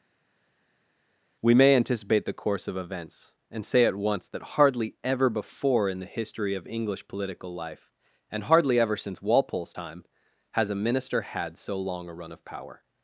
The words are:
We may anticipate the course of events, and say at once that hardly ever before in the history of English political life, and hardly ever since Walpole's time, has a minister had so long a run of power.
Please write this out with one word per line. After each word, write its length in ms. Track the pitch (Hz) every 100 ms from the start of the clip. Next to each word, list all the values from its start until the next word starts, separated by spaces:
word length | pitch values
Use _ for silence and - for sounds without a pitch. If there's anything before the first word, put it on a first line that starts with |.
| _ _ _ _ _ _ _ _ _ _ _ _ _ _
We 140 | 117
may 220 | 120 139 135
anticipate 480 | 117 120 101 110
the 80 | 98
course 340 | 95 107 98 -
of 100 | 92
events, 580 | 87 92 82 - - _ _
and 160 | 110
say 220 | 104 123
at 100 | 117
once 320 | 98 104 101 -
that 300 | - - -
hardly 380 | 143 123 110 _
ever 260 | 127 127 131
before 580 | 107 - - 139 123 101
in 120 | 92
the 80 | 95
history 480 | - 110 - 101
of 120 | 98 90
English 400 | 113 110 95 -
political 460 | 101 95 90 92
life, 380 | 87 82 78 _ _ _ _ _
and 140 | 107
hardly 340 | 104 160 143 120
ever 180 | 110 107
since 240 | 104 90
Walpole's 540 | 104 123 135 95 85
time, 320 | - 82 82 - _ _ _ _
has 180 | - 104
a 60 | 101
minister 460 | 110 127 - 120
had 360 | - 95 85 82
so 180 | - 98
long 320 | 95 90 87
a 60 |
run 160 | 85 82
of 140 | 82
power. 400 | - 71 67 - _ _